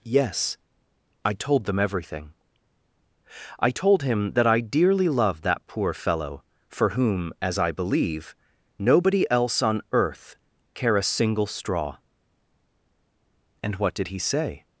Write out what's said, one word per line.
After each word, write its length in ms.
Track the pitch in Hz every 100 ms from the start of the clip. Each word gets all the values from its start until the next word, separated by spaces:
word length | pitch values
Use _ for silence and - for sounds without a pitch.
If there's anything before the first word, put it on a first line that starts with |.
"Yes; 540 | 113 131 123 - - - _ _ _ _ _ _
I 100 | 104
told 320 | 104 - 139
them 140 | 101 98
everything. 540 | 101 95 82 78 76 _ _ _ _ _ _ _ _ _ _ - - -
I 120 | 127
told 320 | - 196 190
him 280 | 139 107 104
that 140 | 123 117
I 120 | 117
dearly 500 | 113 139 180 196 185
loved 340 | 127 107 80
that 240 | 87 87 -
poor 260 | 113 95
fellow, 500 | 82 - 82 73 71 _ _ _
for 200 | - 110
whom, 420 | 127 123 92 85 -
as 160 | 92 87
I 140 | 85
believe, 640 | 80 90 151 101 78 - - _ _ _ -
nobody 500 | 101 160 185 190 -
else 320 | 123 120 -
on 200 | 117 107 -
earth 440 | 123 87 - - - _ _ _
care 240 | - 123 104
a 60 |
single 440 | - - 110 107 101
straw." 520 | - - 87 73 - _ _ _ _ _ _ _ _ _ _ _ _ _ _ _ _
"And 140 | 110
what 180 | 92 98
did 140 | - 95
he 120 | 95
say?" 460 | - 143 147 71 _ _